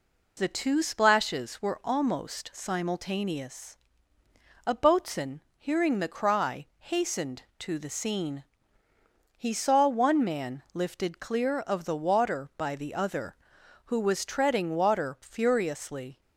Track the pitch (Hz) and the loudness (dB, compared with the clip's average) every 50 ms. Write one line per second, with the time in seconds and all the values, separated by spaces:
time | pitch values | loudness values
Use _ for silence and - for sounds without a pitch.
0 | _ _ _ _ _ _ _ - 190 180 - - - 262 277 311 320 - - - | _ _ _ _ _ _ _ -4 -4 -2 -2 -2 -2 2 2 2 0 0 0 4
1 | 220 214 214 214 214 - - 139 123 - - - - 202 - - - - 254 285 | 6 6 6 6 2 0 -4 -4 -6 -6 -8 -4 -4 -4 -4 -2 -2 -2 0 2
2 | 294 247 175 139 - - - - - - - - - - 190 180 175 175 180 170 | 2 2 0 -2 -4 -8 -12 -12 -12 -14 -14 -10 -4 -4 -2 -2 0 -2 -2 -4
3 | - 196 196 196 208 196 165 143 135 127 - - - - - _ _ _ _ _ | -4 -4 -4 -2 -2 -2 -2 -4 -6 -10 -12 -16 -16 -18 -20 _ _ _ _ _
4 | _ _ _ _ _ _ _ _ _ _ - - _ 233 240 233 - 294 339 370 | _ _ _ _ _ _ _ _ _ _ -20 -8 _ -6 -4 6 6 6 6 6
5 | - - - - 143 135 135 151 _ _ _ _ - 277 302 330 339 320 247 202 | 2 -2 -6 -4 -4 -6 -8 -12 _ _ _ _ -4 -2 0 2 2 2 2 0
6 | 170 160 - - - 202 208 208 170 131 123 135 147 _ _ _ - - 339 349 | 0 -4 -4 0 2 2 4 4 0 -2 -4 -8 -14 _ _ _ -8 -4 -2 -2
7 | 349 - - - 156 135 127 - - _ _ _ - - 160 151 151 143 - - | -2 -2 -2 -4 -4 -6 -6 -10 -14 _ _ _ -8 -6 -6 -6 -6 -8 -8 -6
8 | - 220 214 196 170 151 139 139 139 _ _ _ _ _ _ _ _ _ _ _ | -4 -2 -2 -2 -2 -2 -4 -8 -10 _ _ _ _ _ _ _ _ _ _ _
9 | _ _ _ _ _ _ _ _ - 233 220 - - 277 269 277 285 285 247 220 | _ _ _ _ _ _ _ _ -4 -4 -4 -2 2 4 6 6 6 4 4 4
10 | 240 277 311 302 247 190 156 143 135 123 127 139 _ _ _ 170 180 175 - - | 4 4 4 4 2 2 0 -2 -4 -6 -8 -10 _ _ _ -4 -4 -4 -2 -4
11 | 190 175 165 _ - - 226 233 240 262 277 277 - - 202 180 165 - 160 151 | -4 -4 -4 _ -8 -4 -2 0 0 0 -2 -2 -2 -4 -4 -4 -2 -4 -4 -2
12 | 156 175 196 220 240 226 170 135 139 147 _ - 160 143 143 143 143 147 - 170 | 2 2 4 4 4 2 -2 -6 -6 -12 _ -6 -4 -4 -4 -6 -8 -6 -4 -4
13 | 196 196 - 147 113 - - _ _ _ _ - - - - - _ - 240 233 | -4 -2 -2 -6 -6 -6 -12 _ _ _ _ -20 -20 -20 -20 -20 _ -4 -4 0
14 | 208 196 190 - - - - - 269 285 254 214 180 165 160 165 180 202 220 190 | 2 2 0 0 -4 -6 0 2 2 2 2 2 0 0 0 2 4 4 4 2
15 | 151 131 127 _ - - - - 226 240 247 233 190 156 147 - - - 147 139 | 0 -4 -6 _ -18 -14 -4 0 2 2 2 2 0 -2 -4 -6 -10 -10 -10 -10
16 | 127 127 135 _ _ _ _ | -10 -10 -14 _ _ _ _